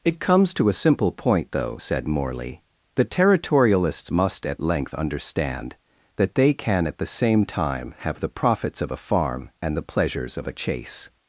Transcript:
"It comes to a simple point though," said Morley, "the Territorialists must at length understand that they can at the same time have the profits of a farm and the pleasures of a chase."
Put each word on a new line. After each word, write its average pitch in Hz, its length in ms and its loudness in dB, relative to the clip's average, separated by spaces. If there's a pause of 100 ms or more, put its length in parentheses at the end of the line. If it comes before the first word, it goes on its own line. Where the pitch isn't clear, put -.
"It 165 160 0
comes 185 360 4
to 113 120 4
a 101 60 4
simple 110 380 2
point 95 400 0
though," 58 260 -2
said 65 300 -4
Morley, 65 540 -4 (340)
"the 127 100 2
Territorialists 131 1080 2
must 92 340 0
at 71 160 -4
length 78 340 -2
understand 71 840 -4 (400)
that 98 180 0
they 139 180 4
can 92 340 0
at 78 120 -6
the - 80 -4
same 110 380 2
time 65 540 -4
have - 200 -4
the - 100 -4
profits - 520 -2
of 69 100 -4
a 64 60 -4
farm 67 540 -2 (100)
and 78 160 -2
the 78 60 -2
pleasures 69 540 -4
of 62 120 -6
a 64 40 -8
chase." - 560 -8 (200)